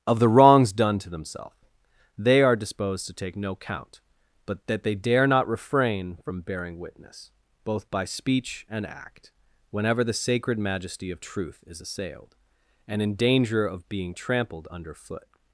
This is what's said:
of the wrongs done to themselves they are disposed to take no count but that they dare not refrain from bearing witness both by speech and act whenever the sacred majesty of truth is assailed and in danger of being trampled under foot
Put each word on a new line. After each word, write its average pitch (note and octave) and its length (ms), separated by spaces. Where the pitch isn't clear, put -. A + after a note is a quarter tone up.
of A#2 120
the A#2 100
wrongs C3+ 440
done G#2+ 260
to F2 100
themselves - 460
they B2+ 240
are B2+ 140
disposed G2+ 520
to B2+ 60
take - 220
no G2+ 200
count - 460
but - 220
that A2 160
they G#2+ 120
dare A#2+ 320
not C3 200
refrain G2 720
from F#2 240
bearing F2 380
witness - 520
both G#2+ 280
by F#2+ 140
speech - 640
and - 160
act - 460
whenever A2+ 340
the A2+ 100
sacred B2 440
majesty F#2+ 540
of E2+ 80
truth - 480
is E2+ 140
assailed - 540
and G#2+ 140
in G#2 140
danger A#2 500
of F#2 240
being F#2 240
trampled F#2+ 560
under E2 240
foot - 340